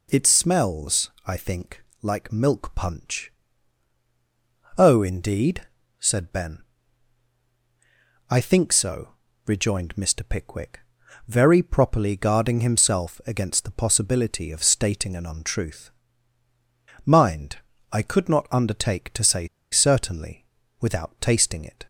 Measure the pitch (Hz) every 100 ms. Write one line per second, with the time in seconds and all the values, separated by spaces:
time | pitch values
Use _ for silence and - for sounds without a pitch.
0 | _ 135 - - 170 180 107 78 78 -
1 | - _ - 92 - 90 - - _ _
2 | 104 104 - 107 139 113 - - 92 82
3 | - - - _ _ _ _ _ _ _
4 | _ _ _ _ _ _ _ - 180 117
5 | 95 92 104 101 139 185 - _ _ _
6 | - 104 85 95 82 78 _ _ _ _
7 | _ _ _ _ _ _ _ _ _ _
8 | _ _ _ 127 - 185 165 - 95 -
9 | - _ _ _ - 101 113 98 85 101
10 | 92 - - 92 - 85 80 - _ _
11 | _ - - 117 139 175 175 - 127 117
12 | 104 101 107 110 117 117 120 113 - 95
13 | 87 - - 107 92 - - - 113 -
14 | 101 127 113 - 80 80 - - 104 98
15 | 101 90 85 80 80 - 82 - - _
16 | _ _ _ _ _ _ _ _ _ -
17 | - 160 120 78 71 - _ _ _ 107
18 | - 202 180 156 - 127 117 107 - 92
19 | - - 107 90 85 _ _ - 143 135
20 | - 85 80 78 _ _ _ _ 117 85
21 | 80 _ - 117 - 82 76 _